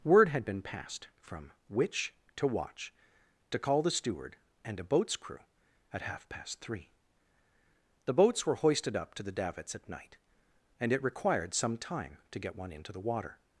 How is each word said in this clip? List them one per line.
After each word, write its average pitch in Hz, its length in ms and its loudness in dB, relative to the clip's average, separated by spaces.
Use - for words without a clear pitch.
Word 185 260 8
had 135 140 -2
been 98 200 -4
passed - 460 -10
from 73 320 -14
witch - 460 0
to 143 100 0
watch - 440 -4
to 120 80 -2
call 143 240 2
the 170 80 2
steward 76 460 -4
and 107 140 -6
a 92 40 -8
boat's 175 320 2
crew - 220 -12
at 98 80 -4
half - 260 -8
past - 320 -12
three. 101 320 -10
The 131 80 0
boats 202 300 6
were 147 120 2
hoisted 139 400 4
up 82 200 -4
to - 80 -8
the 98 80 -6
davits 92 440 -4
at - 120 -12
night, - 300 -14
and 117 120 2
it 131 120 2
required 117 500 0
some 117 240 0
time 82 400 -8
to - 80 -8
get 95 160 -6
one 92 160 -8
into 76 200 -14
the 92 80 -10
water. 107 420 -6